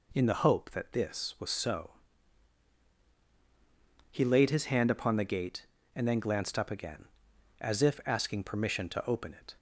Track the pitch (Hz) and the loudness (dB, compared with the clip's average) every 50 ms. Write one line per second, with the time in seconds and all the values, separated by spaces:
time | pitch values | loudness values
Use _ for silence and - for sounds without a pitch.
0 | _ _ - 139 127 113 98 - - 156 113 87 - - - 92 - - - 123 | _ _ 0 2 2 2 2 4 6 4 4 4 0 -6 -8 -8 -8 -4 -2 -4
1 | 101 78 - - - - - _ 98 - - - - 120 104 82 78 - - - | -2 -2 -4 -10 -10 -10 -10 _ -8 -6 -4 -2 -2 -2 -4 -4 -6 -12 -18 -20
2 | _ _ _ _ _ _ _ _ _ _ _ _ _ _ _ _ _ _ _ _ | _ _ _ _ _ _ _ _ _ _ _ _ _ _ _ _ _ _ _ _
3 | _ _ _ _ _ _ _ _ _ _ _ _ _ _ _ _ _ _ _ - | _ _ _ _ _ _ _ _ _ _ _ _ _ _ _ _ _ _ _ -20
4 | - _ - - 131 123 127 131 139 135 151 156 - - 139 123 120 120 117 - | -20 _ -2 0 2 6 8 6 6 6 4 -2 -2 0 2 4 4 4 2 2
5 | - 117 110 107 101 98 104 92 90 90 - - - _ _ _ _ _ _ - | 2 0 2 2 0 0 -2 -4 -4 -6 -8 -12 -16 _ _ _ _ _ _ -2
6 | 120 117 117 113 104 107 104 101 92 - - 110 107 - 107 - - 80 78 - | 0 0 0 0 0 0 0 0 0 -2 -4 -4 -4 -4 -6 -8 -8 -12 -12 -14
7 | - - - _ _ _ _ - _ _ _ _ - 117 107 104 139 147 139 - | -18 -20 -20 _ _ _ _ -20 _ _ _ _ -4 -2 2 4 4 2 2 0
8 | - 139 120 110 - - - 101 95 - - 104 110 101 - - 95 87 - 98 | -4 -4 -2 -2 -2 -4 -4 -6 -4 -4 -4 -2 -2 -2 -2 -4 -6 -4 -4 -4
9 | - - 120 - - 85 76 - - - - _ | -2 -2 -2 -2 -4 -12 -12 -14 -18 -20 -20 _